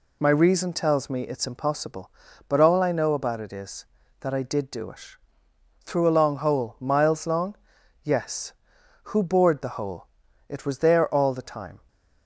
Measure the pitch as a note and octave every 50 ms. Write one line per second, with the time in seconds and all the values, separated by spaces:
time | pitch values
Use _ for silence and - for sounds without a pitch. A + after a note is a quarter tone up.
0 | _ _ _ _ D3+ D3 D3 D3 E3 F3+ F#3+ E3+ F#3 F3+ E3 - - D#3 D3 C#3
1 | - - C3+ B2+ B2 - C3 - - B2 A#2+ - - D3 D3 - - A2 - F#2+
2 | F#2 _ _ _ - - - - _ _ C#3+ C#3 D#3 E3 F3 F#3 F#3 F3+ F3 E3
3 | D#3 D#3 D3+ C3+ B2+ B2 A#2 A2 G#2+ G2+ G2+ G2 G2 - - - - _ _ _
4 | _ _ _ _ - C3+ C3+ C3+ C3 - - D3 C#3 C3+ - A#2 G2 F#2+ - -
5 | - - - _ _ _ _ _ _ _ _ _ _ _ _ _ _ - - F3
6 | E3+ E3 D#3+ D#3+ D#3 D3+ C#3+ C3 D3 D3+ D3 C3+ A#2+ G#2+ - _ B2+ C3 C#3 C#3+
7 | D3+ D#3 D#3+ D3+ - E3 D#3+ E3 F3 G3 G#3 _ _ _ _ _ _ _ _ _
8 | _ D3 C#3+ A#2+ - - - - - - _ _ _ _ _ _ _ _ _ _
9 | _ - - G#3+ G3 D#3+ F#3 F#3 F#3 F3 D#3 C3+ - B2 - - G#2+ G2 F2+ F2
10 | - _ _ _ _ _ _ _ _ _ C#3 C3+ - C#3+ C3+ - - D#3+ E3+ E3+
11 | D#3+ - - C#3+ C#3 C3+ B2+ B2+ - - - A2+ G2 F2 G2+ G2+ _ _ _ _
12 | _ _ _ _ _